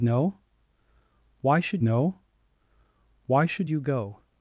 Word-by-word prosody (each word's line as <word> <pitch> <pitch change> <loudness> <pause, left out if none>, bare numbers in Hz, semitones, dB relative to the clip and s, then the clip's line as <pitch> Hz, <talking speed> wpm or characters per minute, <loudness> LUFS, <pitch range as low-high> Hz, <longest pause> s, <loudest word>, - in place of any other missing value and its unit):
No 130 +12 +2 1.0
why 140 +4 +4
should 185 +2 -2
no 125 +12 +2 1.1
why 135 +4 +4
should 170 0 -3
you 155 0 0
go? 125 -8 -4
145 Hz, 110 wpm, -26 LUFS, 120-170 Hz, 1.1 s, why